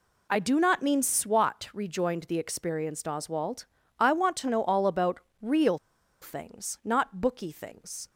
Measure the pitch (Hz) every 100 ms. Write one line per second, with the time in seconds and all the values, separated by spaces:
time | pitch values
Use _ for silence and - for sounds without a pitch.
0 | _ _ _ 208 180 285 359 370 277 285
1 | 262 - 202 220 180 - - 202 202 185
2 | 175 170 160 170 - - 175 160 156 151
3 | 160 151 151 160 160 254 - _ _ -
4 | 240 320 370 - 269 226 196 196 196 180
5 | 180 180 _ _ 214 311 277 175 _ _
6 | _ _ - - 80 - - - 208 240
7 | - 185 247 247 175 - - - - -
8 | -